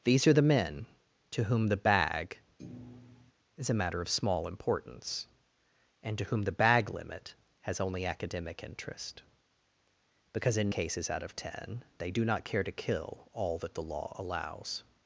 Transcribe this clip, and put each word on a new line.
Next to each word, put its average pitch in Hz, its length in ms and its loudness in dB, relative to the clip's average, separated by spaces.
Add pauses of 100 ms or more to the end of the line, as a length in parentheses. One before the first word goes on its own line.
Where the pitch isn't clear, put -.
These 127 220 6
are 160 80 10
the 147 80 8
men 110 460 4 (420)
to - 140 -2
whom 110 240 2
"the 101 100 4
bag" 85 640 2 (1160)
is 139 120 -4
a 113 120 2
matter 87 200 0
of 87 80 -4
small 90 380 0
importance, - 800 -6 (720)
and 107 160 -6
to 101 100 -2
whom 107 180 0
"the 95 100 0
bag 110 360 6
limit" 82 440 -10 (280)
has - 180 -4
only 92 260 -2
academic 85 560 -6
interest; - 640 -12 (1080)
because 113 240 0
in 104 160 2
cases 87 400 -4
out 85 120 -4
of - 140 -10
ten - 480 -10 (140)
they 87 140 -6
do 113 120 0
not 110 220 0
care 104 180 -2
to 92 80 -4
kill - 640 -6
all 90 240 -4
that 85 180 -8
the 82 80 -4
law 78 340 -8
allows. 87 680 -8 (200)